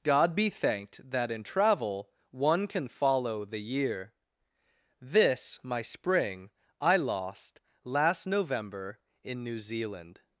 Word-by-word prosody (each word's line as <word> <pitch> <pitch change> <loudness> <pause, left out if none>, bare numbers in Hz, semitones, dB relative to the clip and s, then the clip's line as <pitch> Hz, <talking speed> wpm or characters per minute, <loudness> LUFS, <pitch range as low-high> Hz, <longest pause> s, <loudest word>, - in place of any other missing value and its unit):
God 155 +3 +5
be 215 0 +4
thanked 100 - -3
that 125 -2 0
in 110 -1 -5
travel 190 - +2 0.2
one 155 +9 +2
can 190 -9 -3
follow 125 -5 0
the 105 +1 -7
year! 115 -4 -3 0.9
This, 130 -1 +3
my 125 -2 -3
spring, 105 - -1 0.3
I - - +6
lost 95 0 -4 0.2
last 155 +7 +2
November 105 - -3 0.2
in 125 -1 -7
New 115 -1 -6
Zealand. 105 -6 -6
125 Hz, 120 wpm, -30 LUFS, 105-155 Hz, 0.9 s, I